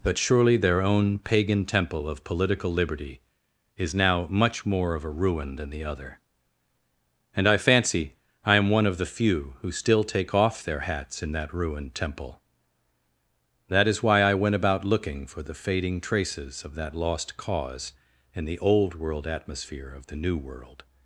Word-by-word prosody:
But - - 0
surely 120 -2 +5
their 95 -4 +3
own 100 +1 +2
pagan 105 -1 +1
temple 85 -6 -1
of 75 -1 -9
political 95 +1 -1
liberty 75 -6 -3 0.6
is - - -3
now 90 -2 +3
much 115 +4 +1
more 90 -4 0
of 80 - -7
a - - -6
ruin 75 -4 -2
than 75 -1 -10
the 75 +2 -9
other; 70 -3 -10 1.1
and 95 +1 +3
I 105 0 +7
fancy 105 - +4 0.3
I 105 -1 +7
am 100 0 +4
one 110 -1 +4
of 90 -3 -1
the 90 - -2
few 85 - -1
who - - -6
still 110 -2 +3
take 95 -3 -3
off 110 +2 +3
their 80 -3 -4
hats - - -6
in 75 - -6
that 80 -1 -6
ruined 75 -6 -5
temple. - - -8 1.3
That 100 +3 +4
is 110 0 +1
why 105 -3 +6
I 100 0 +5
went 105 +1 +2
about 95 0 +1
looking 90 -10 -2
for - - -12
the - - -11
fading 90 -2 -3
traces 70 -10 -4
of 75 - -14
that 80 -1 -8
lost 85 -1 -4
cause, 65 0 -6 0.4
in 80 - -7
the 85 +3 -6
old 100 -1 +3
world 80 -1 -6
atmosphere 70 -3 -9
of 65 -1 -18
the - - -13
new 90 +4 -2
world. 65 -3 -13
90 Hz, 175 wpm, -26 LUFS, 75-100 Hz, 1.3 s, I